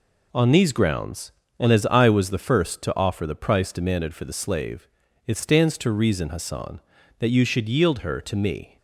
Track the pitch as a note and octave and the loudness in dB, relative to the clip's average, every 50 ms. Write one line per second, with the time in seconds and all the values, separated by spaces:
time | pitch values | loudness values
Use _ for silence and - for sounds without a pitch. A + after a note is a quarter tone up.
0 | _ _ _ _ _ _ - - B2 A#2+ C3+ F#3 G3+ D#3+ A#2+ - G2+ D#2+ C#2 A#1 | _ _ _ _ _ _ -2 2 4 6 6 6 4 4 2 2 2 2 2 -2
1 | G#1 G#1 - - - - _ _ _ _ _ _ A#2+ A#2 A#2 G#2+ G#2 G#2 - B2 | -6 -8 -10 -14 -14 -18 _ _ _ _ _ _ 4 4 4 4 4 4 4 6
2 | B2 A#2 G#2+ G#2 F#2 F#2+ G2 F2+ - - C3+ G#2 E2+ - - - - G#2+ - - | 6 6 6 4 2 0 -4 -6 -2 0 2 2 2 -2 -6 -8 -6 -4 -2 0
3 | F#2+ F#2 - - F2 D2+ D2+ - - - A2+ F#2+ F#2 - - - F2 F2+ F2+ F2 | 0 -2 -2 -4 -6 -6 -6 -6 -2 0 0 0 0 -2 -4 -4 -2 -2 -2 -2
4 | E2 D#2 D#2+ - D2+ C2+ D2+ - - - F#2 D#2 B1+ A1+ A1+ - _ _ _ _ | -4 -6 -8 -10 -12 -10 -8 -8 -6 -4 -4 -4 -4 -6 -10 -14 _ _ _ _
5 | _ _ _ _ _ - A2 - - - D3+ D#3 E3 D#3+ D#3 - - A#2+ G#2+ G#2 | _ _ _ _ _ -6 -6 -6 -2 2 2 2 2 2 -2 -4 -4 -2 0 2
6 | A2+ A2+ G2+ F#2 E2+ D2 E2+ E2 - - D2+ A#1+ - - - - _ _ _ _ | 2 0 0 0 -4 -6 -6 -8 -10 -8 -10 -10 -10 -12 -14 -16 _ _ _ _
7 | _ _ _ _ B2 A#2 B2 B2+ B2 - - C3 A2 A2 A#2+ D3 E3+ E3+ C#3+ - | _ _ _ _ -4 0 2 2 2 2 0 -4 -2 -2 0 2 2 2 0 -2
8 | - E2+ C2 C#2 - - - G2+ G2+ G2 C#2+ G1+ - _ _ _ | -4 -6 -6 -6 -6 -6 -4 -2 -2 -2 -4 -6 -12 _ _ _